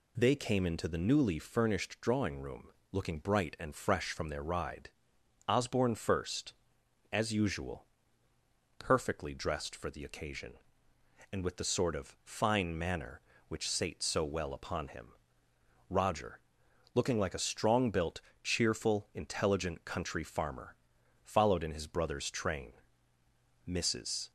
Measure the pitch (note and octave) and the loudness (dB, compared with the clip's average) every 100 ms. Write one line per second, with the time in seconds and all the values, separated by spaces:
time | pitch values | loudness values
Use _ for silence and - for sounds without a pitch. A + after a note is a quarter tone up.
0 | _ - A#2+ C#3 - G2+ F2+ E2 E2+ E2 | _ 2 4 4 2 2 2 0 -2 0
1 | F#2 D3 A#2+ D#2 - A#2+ A2+ F#2+ - - | 4 4 4 0 -2 0 2 0 -4 -4
2 | - C3 G2+ C#2 C#2 B1+ - _ _ F#2+ | 0 2 0 -4 -8 -10 -14 _ _ -4
3 | F#2 D#2 G2 G#2 E2 - E2 - - F#2 | -2 -4 2 2 2 -6 -10 -4 2 2
4 | - - E2 D2 D2+ F2 C#2+ - - _ | 0 -6 -4 -4 -2 -2 -2 -8 -16 _
5 | _ _ _ _ - A2 B2 B2+ B2+ A2 | _ _ _ _ 2 2 2 2 2 2
6 | - E2 - - - _ _ _ _ _ | 2 2 2 -8 -10 _ _ _ _ _
7 | _ G2+ A2+ G#2+ G#2 - B1+ A#1 _ _ | _ -2 0 2 2 0 -6 -10 _ _
8 | _ _ _ _ _ _ _ _ - C3 | _ _ _ _ _ _ _ _ 4 4
9 | - - D2+ C2+ E2 D2+ - - D#2 D2 | 4 -6 -8 -4 -2 -2 -6 -8 -10 -8
10 | C#2 - D2+ C2+ A#1+ - _ _ _ _ | -12 -10 -8 -8 -12 -16 _ _ _ _
11 | _ _ - G2 F2 - E2+ - F2 D2+ | _ _ -8 -4 -4 -4 -2 0 0 0
12 | C#2 - - - G#2+ G#2 F2 E2 F2 F2+ | -10 -20 -16 -2 2 2 0 -2 -2 -2
13 | B1 - _ - _ D#2 - - F2 - | -6 -14 _ -20 _ -6 -4 -2 -4 -4
14 | - F#2+ D2+ D#2+ C#2+ C2+ - E2+ C#2 C2 | -2 0 0 -2 -4 -6 -6 -6 -6 -12
15 | A1+ - _ _ _ _ _ _ _ F#2 | -16 -20 _ _ _ _ _ _ _ 2
16 | F#2+ D#2+ A1+ - _ _ _ _ _ B2 | 2 -2 -10 -16 _ _ _ _ _ 0
17 | A#2+ A2+ F#2 - - - A2 A#2+ B2+ F#2+ | 2 2 2 0 -4 2 4 6 4 2
18 | E2 - - _ - - A2+ A2 A2+ G#2 | 0 -4 -18 _ -2 2 4 4 2 0
19 | - A2 - - G#2 G2 F#2 D#2+ - F#2 | -2 -12 -8 0 2 4 0 -6 -6 -6
20 | F2 F2 D#2 - - C3+ G2 - _ _ | -4 -4 -4 -4 -4 -6 -12 -18 _ _
21 | _ _ - - G#2+ F2 D#2+ D2+ D#2 F2 | _ _ 0 4 6 4 0 -6 -4 -2
22 | D#2+ C#2+ - - F2+ D2 C2 - _ _ | -2 -2 -6 -4 -2 -4 -8 -18 _ _
23 | _ _ _ _ _ _ - F2+ - B1 | _ _ _ _ _ _ -4 -2 -2 -4
24 | A1+ - - | -6 -8 -6